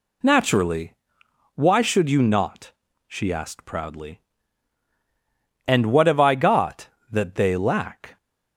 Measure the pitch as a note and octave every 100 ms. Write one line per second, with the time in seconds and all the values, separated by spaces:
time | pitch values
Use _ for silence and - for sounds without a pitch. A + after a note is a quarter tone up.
0 | _ _ C4 C#4+ - G#2 F2 E2 E2 _
1 | _ _ _ _ _ - D3+ G#3 A3+ G#3
2 | D3+ C#3 A#2+ G#2 E2+ - - _ _ _
3 | _ - G2 E2 D#2 - - F2 D#2 D2+
4 | D2+ - _ _ _ _ _ _ _ _
5 | _ _ _ _ _ _ - B2+ A2 C#3
6 | D#3+ D3 C#3+ C3+ F3 A3 E2 - - _
7 | _ G#2+ F#2 G2+ G2 F2+ G2+ G#3 - -
8 | - _ _ _ _